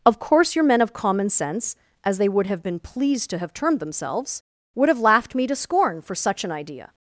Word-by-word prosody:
Of 230 -1 +6
course 330 +6 +3
your 320 - +3
men 245 -5 +5
of 230 -1 +1
common 200 -1 0
sense, 215 +5 -2 0.3
as 195 -1 0
they 205 0 +3
would 200 -1 +1
have 195 -4 -4
been 175 -2 -5
pleased 265 +5 -2
to 180 - -4
have 175 -2 -8
termed 310 -1 0
themselves, 220 - -6 0.3
would 280 +5 +3
have 325 - +3
laughed 225 +3 +4
me 255 0 +1
to 280 +2 -2
scorn 285 - 0
for 190 +5 -10
such 200 +4 -1
an 190 - -5
idea. 150 -3 -11
220 Hz, 230 wpm, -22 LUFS, 190-270 Hz, 0.3 s, Of